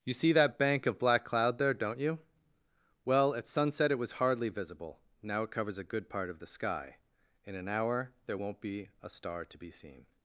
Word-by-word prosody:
"You 125 - -2
see 160 +7 +4
that 145 -6 +6
bank 140 -1 +3
of - - +1
black 120 -1 +5
cloud 120 +1 +2
there, 140 0 +4
don't 110 0 -3
you? 155 +3 -1 0.9
Well, 135 +2 +5
at - - -6
sunset 150 0 +2
it 140 - +2
was 120 - -4
hardly 125 -3 +2
visible, 100 - -9 0.2
now 105 +1 -2
it 110 - -8
covers 105 -3 -4
a 100 - -7
good 110 +2 -6
part 95 -3 -4
of 85 -3 -10
the - - -14
sky, - - -5 0.5
in 100 - -11
an 95 0 -8
hour 120 +5 -1
there - - -3
won't 100 +1 -6
be 100 -2 -7
a - - -11
star 85 0 -8
to - - -17
be 85 - -14
seen." - - -17
120 Hz, 215 wpm, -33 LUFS, 100-135 Hz, 0.9 s, that